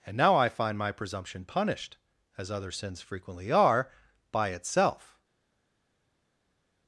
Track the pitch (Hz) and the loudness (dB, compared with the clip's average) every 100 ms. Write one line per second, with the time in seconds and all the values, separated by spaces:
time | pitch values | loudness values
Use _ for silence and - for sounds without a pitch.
0 | - 107 170 170 120 - 110 104 104 - | -6 2 4 6 4 0 -4 -2 -4 -4
1 | 101 98 92 95 95 185 208 - - - | -8 -8 -8 -12 -4 -2 0 -2 -8 -18
2 | _ _ _ - 95 101 95 - 101 90 | _ _ _ -12 -6 -6 -6 -8 -8 -10
3 | - 95 - 87 95 180 180 117 131 - | -10 -12 -10 -10 0 4 6 4 0 -12
4 | _ _ _ 113 104 87 - 175 185 - | _ _ _ -2 0 -2 -2 2 2 0
5 | - _ _ _ _ _ _ _ _ _ | -20 _ _ _ _ _ _ _ _ _
6 | _ _ _ _ _ _ _ _ | _ _ _ _ _ _ _ _